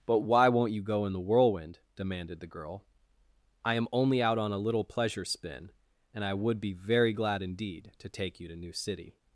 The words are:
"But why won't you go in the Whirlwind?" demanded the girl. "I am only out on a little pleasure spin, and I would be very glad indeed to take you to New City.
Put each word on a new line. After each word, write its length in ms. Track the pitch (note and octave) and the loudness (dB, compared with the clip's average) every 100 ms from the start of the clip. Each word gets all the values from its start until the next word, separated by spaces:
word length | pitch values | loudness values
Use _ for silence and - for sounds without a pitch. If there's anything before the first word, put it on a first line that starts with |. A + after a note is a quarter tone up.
"But 140 | - A#2 | 2 0
why 300 | G#2+ A#2+ B2+ | 4 6 6
won't 220 | A#2+ A#2+ | 6 2
you 100 | G#2+ | -2
go 240 | G2 G#2 | -2 0
in 80 | G2+ | 0
the 60 | F#2+ | -2
Whirlwind?" 600 | F#2 A#2 B2 F#2 D#2+ E2+ _ | 2 6 6 2 -8 -16 _
demanded 440 | - F#2+ F#2 E2 E2+ | -8 -6 -6 -8 -12
the 80 | E2+ | -12
girl. 380 | E2+ D#2 G2 _ _ _ _ _ _ _ _ | -14 -12 -14 _ _ _ _ _ _ _ _
"I 120 | A#2 | -2
am 120 | A#2 A#2 | -2 0
only 300 | B2 C3 B2+ | 2 4 4
out 160 | A2+ A2+ | 2 2
on 140 | G#2+ | 0
a 60 | G2+ | -2
little 260 | G#2+ A#2 | 0 0
pleasure 420 | G2+ - A2+ G#2 | -2 -2 -2 -2
spin, 460 | F2+ - E2+ C2+ F#2+ _ _ _ _ | -6 -8 -8 -12 -16 _ _ _ _
and 120 | G#2+ | -6
I 80 | G2+ | -4
would 260 | G2 A2 A2 | 0 0 -2
be 140 | G#2 | -4
very 400 | F2+ G2 A#2 A#2 | -6 2 4 4
glad 280 | G#2+ G#2+ G2 | 2 0 0
indeed 500 | F#2 F2+ G#2+ E2 - _ | -4 -6 -6 -8 -16 _
to 100 | G2 | -14
take 300 | - F#2+ - | -6 -6 -6
you 80 | F2 | -14
to 80 | |
New 180 | E2+ F2 | -12 -10
City. 420 | - - F2+ F2 _ _ | -8 -6 -8 -10 _ _